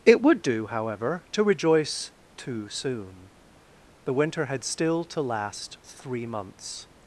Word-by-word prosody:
It 230 +1 +11
would 315 +5 +7
do, 110 -5 0
however, 115 - -3
to 210 - +3
rejoice 160 -7 +3 0.3
too 110 -4 -8
soon. 95 -8 -6 0.7
The 135 - 0
winter 155 +3 +1
had 135 -4 -5
still 165 +4 +1
to 165 -1 -4
last 110 -6 -4
three 125 -3 -8
months. 105 -4 -9
130 Hz, 135 wpm, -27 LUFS, 110-160 Hz, 0.7 s, It